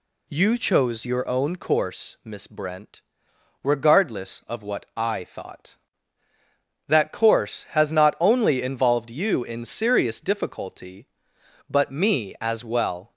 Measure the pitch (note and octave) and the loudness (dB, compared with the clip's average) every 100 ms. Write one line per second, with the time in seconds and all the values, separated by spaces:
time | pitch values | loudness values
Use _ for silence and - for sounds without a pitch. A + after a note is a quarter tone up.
0 | _ _ _ C#3+ G3+ A#3+ - E3+ B2+ A2+ | _ _ _ 0 2 2 2 2 2 -2
1 | B2 B2 - B2+ D3 F3 - C3+ F#2 - | -2 -2 0 0 0 -4 0 0 0 -4
2 | - - A2 G#2 - G#2 F#2+ F#2 G#2+ - | -8 -10 -12 -10 -10 -6 -6 -8 -14 -20
3 | _ _ _ _ _ _ C3+ C#3+ D3+ E3+ | _ _ _ _ _ _ -2 2 6 6
4 | E3 G#2 F#2+ - - A#2 G#2 G2+ - - | 4 -6 -6 -8 -8 -8 -6 -8 -8 -6
5 | A2+ G#2 F2+ - - - - _ _ _ | -4 -4 -6 -12 -14 -16 -20 _ _ _
6 | _ _ _ _ _ _ _ _ - D#3 | _ _ _ _ _ _ _ _ 0 2
7 | D3 - A3 D3+ G#2 - - D#3 D3+ D#3 | 2 2 4 4 0 -6 -2 0 2 4
8 | D3+ - F3+ B3+ G#3 C3 B2+ B2+ B2+ A#2+ | 4 4 2 4 2 2 -2 0 2 2
9 | A2+ A#2+ G#3+ D#3 A#2+ A#2 A#2 - A3+ B3 | -2 -6 -2 -2 -2 -6 -2 0 2 2
10 | B2 - - G#3 D#3 - F#2+ - F#2 F#2 | 0 -2 -2 -2 -4 -6 -10 -10 -14 -14
11 | - _ _ _ _ _ _ C#3+ C#3+ C3+ | -20 _ _ _ _ _ _ 0 0 0
12 | G#3 D3+ G2 - A2+ A2+ A2+ A#2+ G#2 F2+ | 0 0 -4 -6 -4 -4 -2 0 0 -4
13 | G2+ | -10